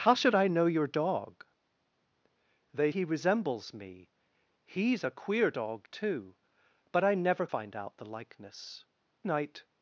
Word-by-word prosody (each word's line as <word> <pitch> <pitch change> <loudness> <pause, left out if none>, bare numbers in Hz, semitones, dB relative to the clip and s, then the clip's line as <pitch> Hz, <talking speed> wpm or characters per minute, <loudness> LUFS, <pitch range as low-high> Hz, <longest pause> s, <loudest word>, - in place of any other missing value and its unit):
"How 240 +3 +8
should 250 0 +5
I 195 -1 +6
know 170 -2 +3
your 160 -3 +3
dog?" 155 +6 -2 1.3
"They 150 0 +2
he 185 +3 -1
resembles 165 - 0
me. 95 -5 -16 0.6
He's 225 +5 0
a - - -1
queer 210 +3 +1
dog, 110 -2 -7
too; 115 - -5 0.6
but 175 +1 +3
I 200 +1 +5
never 180 -1 +1
find 110 -7 -6
out 100 -1 -10
the - - -14
likeness. 110 +1 -14 0.4
Night!" 150 -1 -3
165 Hz, 140 wpm, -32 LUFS, -, 1.3 s, How